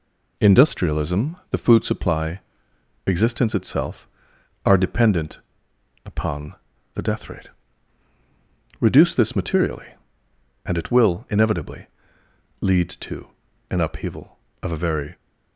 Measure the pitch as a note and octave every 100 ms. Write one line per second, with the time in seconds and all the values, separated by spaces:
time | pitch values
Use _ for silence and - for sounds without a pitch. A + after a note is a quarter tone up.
0 | _ _ _ _ G#2 G2 D#3 - E2 D2+
1 | D#2 F2+ C#3+ E3+ _ - - A2+ - -
2 | F#2+ D#2+ D#2+ F2+ _ _ _ _ _ _
3 | - F2 A#2 - A2+ G2 - - C#2 -
4 | - _ _ _ _ _ - F#2+ F#2 -
5 | A#2 F2 D#2 - _ _ _ _ _ _
6 | - - E2 D2 D2 - _ _ _ -
7 | A2 G#2+ - - - _ _ _ _ _
8 | _ _ _ _ _ _ _ _ A2+ C3
9 | F3 - G#2+ G2 - F#3+ F#2+ B1 - -
10 | _ _ _ _ _ _ - E2+ - A#2+
11 | G#2+ F2 - G#2 A2 F2+ D2 D2 - _
12 | _ _ _ _ _ _ F#2+ F#2 E2 -
13 | - D2+ - _ _ _ _ F2+ E2 -
14 | F2+ E2+ - _ _ _ E2+ D#2+ E2 D#2
15 | D2 - _ _ _